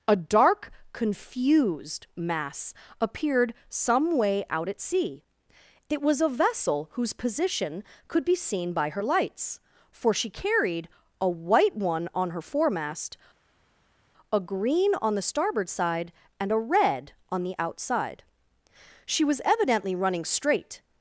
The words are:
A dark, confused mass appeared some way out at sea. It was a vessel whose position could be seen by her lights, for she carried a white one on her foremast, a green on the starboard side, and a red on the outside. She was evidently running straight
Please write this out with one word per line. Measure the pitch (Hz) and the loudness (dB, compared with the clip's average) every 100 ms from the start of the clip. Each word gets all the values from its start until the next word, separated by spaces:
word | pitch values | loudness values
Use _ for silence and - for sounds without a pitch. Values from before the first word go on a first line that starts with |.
| - | 4
A | |
dark, | 202 160 214 285 403 - - - | 2 4 6 6 4 -6 -20 -18
confused | - 220 196 - 254 254 311 233 151 - - - | -4 -2 -2 -8 -2 4 4 4 -2 -8 -12 -12
mass | - 170 165 143 - - - - - | -6 -4 -2 -4 -8 -14 -16 -20 -4
appeared | 220 - 302 262 240 - _ | -4 -2 0 2 2 -2 _
some | - - 240 320 311 | -4 2 2 4 2
way | 202 196 - | 2 0 -2
out | 160 170 | -4 -4
at | 202 | -6
sea. | - 370 220 139 _ _ _ - _ _ _ | -2 -2 -2 -6 _ _ _ -20 _ _ _
It | 294 | 0
was | 294 269 | 2 2
a | 320 | 0
vessel | 240 370 466 - 147 156 | 2 0 0 -2 -2 -4
whose | - 240 | -4 -4
position | - 247 220 359 - 156 165 - - _ | -2 -4 -2 -2 -2 -4 -6 -12 -20 _
could | 339 | -2
be | 277 | 0
seen | 359 - 190 175 | -2 0 -2 -2
by | 170 151 | -2 -2
her | 196 | -2
lights, | 214 370 214 - - - _ _ _ | 0 0 0 -4 -10 -10 _ _ _
for | - 240 | 0 2
she | 202 220 | 2 -4
carried | - 392 440 220 170 165 _ _ _ | -4 0 0 0 -4 -8 _ _ _
a | 185 | -2
white | 170 165 226 403 | -2 4 4 4
one | 220 190 160 170 | 2 -2 -2 -2
on | - 180 | -2 -2
her | 170 | -4
foremast, | - 285 311 180 151 160 - - _ _ _ _ _ _ _ _ _ _ _ | -4 0 0 0 -4 -8 -12 -14 _ _ _ _ _ _ _ _ _ _ _
a | 208 | -2
green | 175 196 220 330 403 392 | -2 -2 0 2 2 2
on | 220 | 0
the | 208 | -2
starboard | - - 381 285 185 | -2 -2 0 -2 -4
side, | - 175 170 170 _ _ _ | -2 -2 -2 -4 _ _ _
and | 196 | -2
a | 220 | 0
red | 226 370 233 131 147 _ _ | 2 2 2 0 -8 _ _
on | 185 | -4
the | 180 185 | -4 -4
outside. | 165 - - 233 135 67 _ _ _ _ _ _ - - - | -6 -6 -4 -2 -2 -8 _ _ _ _ _ _ -20 -20 -6
She | - | 0
was | 294 269 | 2 2
evidently | - 453 359 220 196 | 2 2 2 0 0
running | 185 190 180 | 0 0 0
straight | 156 - 285 262 - - _ _ | -4 -2 0 0 -2 -20 _ _